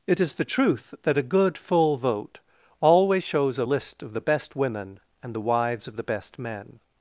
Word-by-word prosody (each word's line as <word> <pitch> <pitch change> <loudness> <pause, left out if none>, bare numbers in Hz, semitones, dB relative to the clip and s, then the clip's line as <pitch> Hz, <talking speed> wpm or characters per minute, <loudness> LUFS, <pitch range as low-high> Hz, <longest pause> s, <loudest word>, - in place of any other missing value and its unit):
It 180 -1 +2
is 175 -6 +1
the - - -3
truth 265 +1 0
that 150 -3 +2
a 130 -3 -1
good 190 -1 +3
full 160 -4 +3
vote 120 -5 -4 0.4
always 185 +4 +6
shows 140 -6 0
a - - +1
list 140 +3 -3
of 110 - -12
the 115 - -4
best 150 -1 -1
women 105 -8 -4 0.2
and 120 -3 -11
the 110 - -4
wives 120 0 -1
of - - -15
the - - -6
best - - -6
men. 115 -5 -10
135 Hz, 205 wpm, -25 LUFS, 115-165 Hz, 0.4 s, always